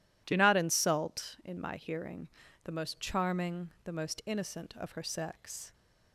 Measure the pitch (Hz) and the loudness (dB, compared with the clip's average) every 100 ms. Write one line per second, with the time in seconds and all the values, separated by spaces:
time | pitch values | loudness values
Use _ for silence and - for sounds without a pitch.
0 | _ _ - 180 202 196 165 - 185 156 | _ _ 0 6 8 8 4 4 4 4
1 | 160 - - - - 180 175 160 - 160 | 2 -6 -10 -12 -10 -6 -6 -6 -6 -6
2 | - - 156 - - - - 160 156 - | -6 -10 -12 -16 -20 -16 -8 -4 -4 -6
3 | - 196 185 180 175 175 175 - - 165 | -2 2 2 2 0 -4 -8 -10 -8 -4
4 | 156 - - 214 190 - 214 - 180 - | -4 -4 -2 -4 -4 -8 -12 -8 -8 -6
5 | 160 - 160 - - - - _ _ _ | -6 -4 -4 -8 -12 -12 -12 _ _ _
6 | _ | _